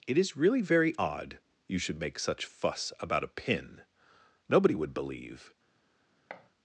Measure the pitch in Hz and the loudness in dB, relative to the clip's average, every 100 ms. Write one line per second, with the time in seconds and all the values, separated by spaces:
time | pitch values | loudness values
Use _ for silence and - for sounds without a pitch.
0 | - 135 - 131 170 262 190 170 160 - | 2 2 2 2 2 4 4 4 4 2
1 | 85 73 71 - _ _ - 92 - 78 | -2 -2 -10 -14 _ _ -4 -2 -2 -4
2 | 76 - - 78 - - 85 - - - | -6 -4 -4 -4 -8 -2 -2 -2 -10 -8
3 | 82 78 69 - - 85 - - - _ | -2 -2 -2 -6 -2 -2 -2 -18 -20 _
4 | _ - _ _ - 175 196 127 76 65 | _ -20 _ _ 2 4 4 2 -2 -4
5 | 69 64 60 58 - _ _ _ _ _ | -6 -8 -12 -16 -20 _ _ _ _ _
6 | _ _ _ - _ _ | _ _ _ -20 _ _